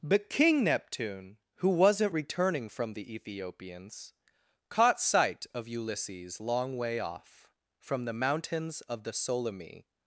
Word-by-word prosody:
But 200 +7 +2
King 300 -2 +6
Neptune, 100 - -2 0.2
who 185 - +3
wasn't 200 +1 +5
returning 155 -4 -1
from 110 +1 -5
the 105 +2 -10
Ethiopians, 95 -1 -11 0.6
caught - - +5
sight - - +3
of 115 -1 -6
Ulysses 105 -6 -6
long 125 +3 -2
way 115 -1 -2
off, - - -9 0.3
from 130 -3 -4
the 115 - -4
mountains 160 +5 -2
of 115 -3 -8
the 115 - -6
Solymi. 115 -11 -4
120 Hz, 130 wpm, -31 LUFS, 105-160 Hz, 0.6 s, King